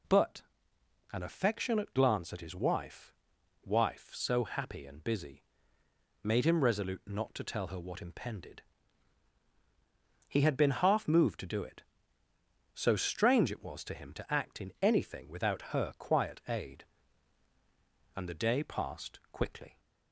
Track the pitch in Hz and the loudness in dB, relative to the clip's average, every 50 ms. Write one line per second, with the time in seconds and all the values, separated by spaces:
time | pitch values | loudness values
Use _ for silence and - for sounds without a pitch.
0 | _ _ 190 202 143 - _ - _ _ _ _ _ _ _ _ _ _ _ _ | _ _ 4 4 4 2 _ -20 _ _ _ _ _ _ _ _ _ _ _ _
1 | _ _ - 92 90 92 - - - 208 220 - - - 233 208 - - _ 127 | _ _ -6 -6 -6 -6 -4 0 0 0 0 -2 -4 -2 -2 -2 -2 -2 _ 2
2 | 135 127 110 95 87 - - 85 - 82 - 90 110 156 175 95 71 - - - | 4 4 4 0 -2 -6 -10 -10 -10 -10 -6 -2 0 0 0 0 -4 -8 -16 -20
3 | - - _ _ _ _ _ _ _ _ _ _ _ 95 101 113 113 82 - - | -20 -20 _ _ _ _ _ _ _ _ _ _ _ 0 2 4 4 2 0 -8
4 | - - - - - - 123 123 113 - - - 135 - - 80 69 69 71 76 | -18 -18 -12 -8 -4 0 0 0 0 -2 -4 -6 -6 -6 -10 -12 -10 -12 -14 -6
5 | - 113 113 95 80 71 67 - _ _ _ _ _ _ _ _ _ _ _ _ | -2 -2 -2 -2 -4 -10 -14 -18 _ _ _ _ _ _ _ _ _ _ _ _
6 | _ _ _ _ - 107 113 123 127 160 170 170 139 120 107 101 95 92 95 - | _ _ _ _ 0 2 2 4 4 4 4 6 4 4 2 2 -2 -4 -4 -6
7 | _ - 101 104 107 - _ - 120 - - 110 98 90 95 90 85 90 87 - | _ -6 -4 -4 -4 -4 _ -10 -10 -6 -4 -4 -4 -4 -6 -8 -8 -8 -8 -8
8 | - 85 - - - 120 113 95 80 80 - - _ _ _ _ _ _ _ _ | -10 -12 -12 -8 -8 -8 -8 -8 -10 -14 -18 -20 _ _ _ _ _ _ _ _
9 | _ _ _ _ _ _ _ _ _ _ _ _ _ _ _ _ _ _ _ _ | _ _ _ _ _ _ _ _ _ _ _ _ _ _ _ _ _ _ _ _
10 | _ _ _ _ _ _ - 151 135 156 135 127 147 139 127 - - 190 208 214 | _ _ _ _ _ _ 2 4 4 4 4 4 2 2 4 4 4 4 4 4
11 | - - 151 170 160 107 - - - 90 110 104 90 - - - _ _ _ _ | 2 2 4 4 4 4 2 -2 -6 -4 -4 -4 -4 -6 -10 -18 _ _ _ _
12 | _ _ _ _ _ _ _ _ _ _ _ _ _ _ _ - - 123 110 98 | _ _ _ _ _ _ _ _ _ _ _ _ _ _ _ 0 2 2 4 4
13 | - - - - 202 240 269 254 165 98 98 - - 90 73 - - - 82 - | 0 -4 0 4 4 6 6 6 4 4 0 -6 -8 -10 -10 -10 -8 -10 -10 -10
14 | 73 71 - - 101 - 147 147 143 - _ - 101 95 - _ - 214 240 170 | -10 -12 -10 -12 -6 -2 -2 -2 -2 -4 _ -8 -8 -8 -4 _ 2 4 4 4
15 | 107 - - 69 65 65 80 90 110 107 95 - - - - 143 104 69 - _ | 0 -2 -10 -12 -12 -10 -6 -2 0 0 0 -2 -6 -4 -2 -2 -2 -2 -6 _
16 | - - 160 143 110 82 71 - _ - 117 110 80 67 67 - - _ _ _ | -2 0 2 2 2 -2 -6 -12 _ -6 -6 -4 -6 -10 -14 -18 -20 _ _ _
17 | _ _ _ _ _ _ _ _ _ _ _ _ _ _ _ _ _ _ _ _ | _ _ _ _ _ _ _ _ _ _ _ _ _ _ _ _ _ _ _ _
18 | _ _ _ 98 92 87 85 78 - 113 120 139 156 - - - 85 69 73 - | _ _ _ -8 -6 -6 -4 -2 0 0 0 0 -4 -4 -4 -4 -4 -4 -6 -10
19 | - - - - _ _ - - - - - - - - _ _ _ _ _ _ | -12 -14 -14 -18 _ _ -4 -4 -4 -4 -4 -16 -18 -18 _ _ _ _ _ _
20 | _ _ | _ _